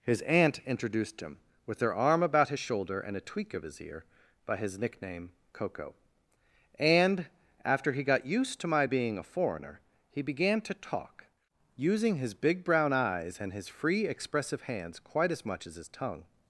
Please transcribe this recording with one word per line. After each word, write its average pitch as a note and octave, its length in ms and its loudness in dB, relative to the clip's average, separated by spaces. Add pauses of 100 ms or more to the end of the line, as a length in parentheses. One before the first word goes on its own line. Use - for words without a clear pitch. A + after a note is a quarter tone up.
His A#2+ 220 0
aunt D#3+ 420 6
introduced A2+ 560 -2
him D#2 160 -10 (300)
(with G#2+ 120 -6
her A2+ 140 2
arm D3 300 4
about D3+ 260 4
his C#3+ 100 -4
shoulder G2 440 -2
and G2+ 160 -6
a F2+ 40 -4
tweak - 320 -8
of E2 120 -6
his D#2+ 180 -12
ear) D#2+ 240 -12 (400)
by G#2+ 100 -2
his F#2+ 220 -4
nickname, F2+ 540 -6 (220)
"Coco"; D#2+ 420 -8 (800)
and, F3 520 4 (340)
after C3+ 300 2
he C#3 100 -4
got C3 200 4
used A3 360 -2
to F3 80 -4
my D3+ 180 4
being A#2+ 340 0
a E2 60 -6
foreigner, D#2+ 560 -4 (320)
he C#3+ 100 -6
began E3 380 0
to - 140 -8
talk, - 540 -8 (500)
using G3+ 400 0
his B2 160 -4
big F3 320 0
brown D#3 260 4
eyes F#2 480 0
and G2 140 -6
his G2+ 160 -10
free, G3 360 0
expressive - 580 -4
hands F2+ 360 -8
quite E3+ 320 0
as - 140 -6
much F#2+ 200 -6
as D#2+ 100 -14
his E2 120 -14
tongue. E2+ 380 -8 (240)